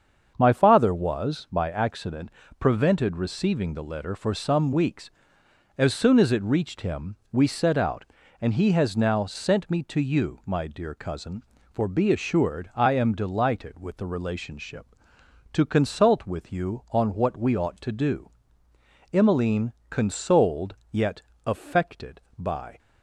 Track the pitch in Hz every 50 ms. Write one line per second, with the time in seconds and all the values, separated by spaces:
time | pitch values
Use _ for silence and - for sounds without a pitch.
0 | _ _ _ _ _ _ _ - 120 123 123 - - 208 226 202 120 98 90 85
1 | 87 85 73 69 95 139 151 - - _ 92 87 82 82 85 104 113 113 - -
2 | - 92 80 78 85 - _ - - - - _ - 135 120 107 131 165 196 -
3 | 131 101 85 82 92 90 - - - 196 202 127 98 82 76 73 76 76 80 78
4 | 71 85 101 - - 107 101 - - - 143 151 156 139 131 160 175 - - -
5 | - - _ _ _ _ _ _ _ _ _ _ _ _ _ - 135 139 - -
6 | - 247 262 240 190 113 123 107 98 104 139 170 165 - - - - 92 78 71
7 | 73 92 104 _ _ _ - 120 143 139 - - - 170 156 139 107 73 - -
8 | - _ _ _ _ _ _ _ 117 117 107 113 202 214 175 170 151 117 98 113
9 | 110 110 110 107 101 98 - - - - 190 208 - - 170 170 156 - - 151
10 | 143 131 147 151 110 - - - _ 98 95 87 80 78 76 - 85 78 76 _
11 | - 90 76 73 - 85 90 220 _ _ _ _ _ _ _ - 110 98 92 135
12 | 196 214 156 - - - - 170 131 82 73 85 92 104 - 120 120 131 139 131
13 | 120 117 107 90 107 92 92 104 120 135 117 - - - - 85 92 90 82 -
14 | 98 90 90 87 90 90 90 85 - - 76 73 - - - - - _ _ _
15 | _ _ _ _ _ _ _ - _ - - - 151 - - 151 143 - - -
16 | 202 233 220 - - 95 90 82 - - 92 90 90 92 107 123 _ _ - 117
17 | 113 107 95 104 120 127 - 113 113 131 120 98 87 85 - _ - 131 110 113
18 | 143 147 110 - - - _ _ _ _ _ _ _ _ _ _ _ _ _ _
19 | _ _ - 185 220 214 185 131 120 113 107 107 110 120 - _ _ _ - -
20 | 113 101 - - - - 180 165 117 87 73 76 92 98 - _ _ _ - 107
21 | 110 101 90 - _ _ _ _ _ 113 107 - - - - 175 - _ - _
22 | - 65 - - _ _ _ - 87 92 82 69 62 58 - - _ _ _ _